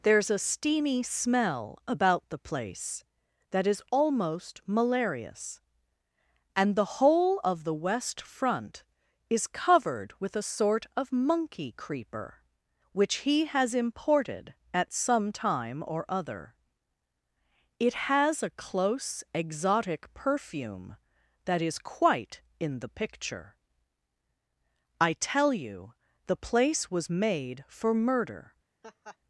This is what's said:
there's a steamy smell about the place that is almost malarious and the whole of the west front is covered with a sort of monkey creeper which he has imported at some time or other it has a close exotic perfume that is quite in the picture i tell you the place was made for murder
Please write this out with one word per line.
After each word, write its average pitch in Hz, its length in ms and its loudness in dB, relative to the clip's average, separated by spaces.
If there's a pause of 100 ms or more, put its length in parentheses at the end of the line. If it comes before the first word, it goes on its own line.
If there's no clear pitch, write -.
there's 214 280 4
a 202 80 2
steamy 294 640 0
smell 208 720 -2 (100)
about 175 420 2
the 147 100 -8
place - 640 -8 (480)
that 190 160 2
is 202 240 0
almost 247 760 0
malarious 214 960 -2 (920)
and 196 200 2
the 202 220 0
whole 349 460 6
of 170 220 -2
the 160 80 0
west 185 460 -4
front 151 640 -4 (460)
is 233 160 2
covered 160 760 2
with 196 160 -6
a 214 60 -2
sort 214 460 0 (100)
of 269 140 -2
monkey 262 640 0
creeper - 640 -8 (560)
which 196 240 2 (100)
he 294 180 4
has 262 300 2
imported 240 800 0 (180)
at 175 180 0
some 214 400 2
time 139 540 -2
or 160 240 -4
other 131 460 -6 (1200)
it - 300 0
has 285 340 2
a - 100 -4
close - 680 -2 (120)
exotic 165 800 -2
perfume 107 840 -4 (480)
that 175 180 0
is 165 160 -2
quite - 640 0 (160)
in 143 220 -4
the 110 100 -8
picture - 680 -8 (1400)
i 165 140 4
tell 285 400 2
you 110 400 -6 (340)
the - 120 -2
place 262 520 0
was 175 200 -2
made 160 580 -2
for - 260 -2
murder 226 600 -2 (760)